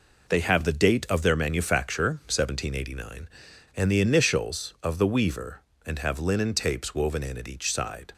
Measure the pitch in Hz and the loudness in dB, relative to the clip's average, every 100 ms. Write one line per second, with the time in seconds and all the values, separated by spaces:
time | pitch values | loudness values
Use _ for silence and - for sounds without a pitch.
0 | _ _ _ 90 82 87 80 76 98 120 | _ _ _ 0 4 2 2 4 4 4
1 | - 87 85 80 76 80 - 73 - - | 0 0 2 2 0 -2 0 0 -2 -2
2 | 87 156 - - 71 69 78 67 65 65 | -2 -2 -4 -2 -2 -2 -4 -6 -8 -10
3 | 57 - 82 - - - _ - 95 101 | -12 -14 -16 -18 -20 -20 _ -2 2 4
4 | 104 151 127 64 53 - - _ - 82 | 6 6 4 0 -2 -8 -10 _ -4 2
5 | 101 117 92 64 64 - _ _ - 73 | 2 4 2 -2 -10 -14 _ _ -8 -4
6 | 73 71 85 101 110 - 85 64 - 73 | -4 -2 0 0 0 0 -2 -4 -6 -2
7 | 73 76 67 62 67 65 - - 57 57 | -2 -2 -6 -8 -10 -6 -4 -4 -6 -8
8 | 62 | -14